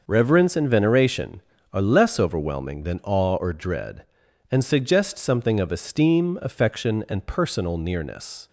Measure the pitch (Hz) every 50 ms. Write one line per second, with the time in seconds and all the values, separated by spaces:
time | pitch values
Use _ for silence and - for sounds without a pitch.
0 | _ - 98 113 117 120 156 175 180 180 - 170 151 135 117 104 101 107 120 131
1 | 131 127 - - 69 - 82 87 _ _ _ _ _ _ - 98 98 101 127 190
2 | 233 220 - - 101 82 87 80 73 76 71 67 67 67 71 73 76 85 87 -
3 | - 101 101 95 92 92 92 - - 90 82 78 - 90 87 62 50 53 50 -
4 | - _ _ _ _ _ _ _ _ _ 127 131 131 - 156 143 127 - 180 196
5 | 202 - - - - - 127 120 - 117 110 104 92 78 87 - - - - -
6 | 151 160 165 170 175 175 175 - - 123 - - 120 110 - - - 117 107 110
7 | 107 - 107 95 - - - - 175 - - 117 90 87 85 82 80 87 90 85
8 | 76 65 50 50 - - - - - _